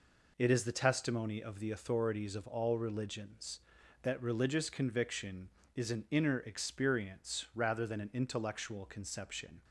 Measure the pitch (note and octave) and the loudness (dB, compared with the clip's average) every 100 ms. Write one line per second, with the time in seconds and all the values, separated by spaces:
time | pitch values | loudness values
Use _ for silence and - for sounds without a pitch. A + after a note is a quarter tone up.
0 | _ _ _ - B2 B2 A2+ - C3 B2+ | _ _ _ 4 6 6 4 4 4 4
1 | - A#2+ A2 G#2+ A2 G2+ G#2+ G#2 - A#2 | 0 0 0 -4 -6 -6 -4 -4 0 2
2 | A2+ G#2+ G#2 G#2 - A#2+ A#2 A#2 A2+ G#2+ | 2 0 -2 -6 -6 0 2 2 0 -2
3 | G#2 A2 G2+ A2 - - - - - - | -4 -6 -10 -12 -12 -12 -14 -20 -20 -4
4 | B2+ C3 A#2+ A2+ C3 D#3+ D3+ - C3+ A#2 | -2 0 0 2 4 2 -2 0 2 2
5 | A#2 - G2+ F#2 F#2 _ - - A2+ A2+ | 0 -2 -6 -8 -12 _ -10 -6 -2 -2
6 | - D3 D#3 B2+ A2+ - - - C3+ B2+ | 2 2 4 2 -2 -6 -8 0 2 2
7 | G2 F#2 - - - A2 A2+ A2+ A#2 G#2+ | -2 -10 -8 -8 -6 0 2 2 0 -2
8 | G#2 B2 B2+ B2+ G#2+ G#2+ - G#2 F#2+ - | -2 -2 0 0 -2 -4 -8 -8 -8 -8
9 | F#2+ - F#2+ - F#2+ E2+ - | -8 -8 -8 -10 -10 -16 -20